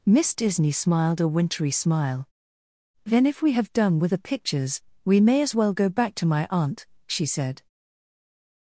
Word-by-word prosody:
Miss 245 +11 +5
Disney 180 -9 0
smiled 165 +2 0
a 165 - +2
wintry 165 -1 -1
smile." 140 -3 -1 0.8
Then 235 +5 +4
if 290 +2 -4
we 310 - +4
have 240 -5 -1
done 200 -8 +2
with 175 +3 0
the 190 - +1
pictures, 150 - -4 0.2
we 195 +1 +4
may 240 +7 +5
as 285 -4 -1
well 215 -3 +1
go 195 0 +1
back 220 +3 -2
to - - -4
my 155 -1 +1
aunt," 175 +2 -3 0.2
she 165 - -2
said. 135 -1 -4
180 Hz, 175 wpm, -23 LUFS, 155-225 Hz, 0.8 s, Miss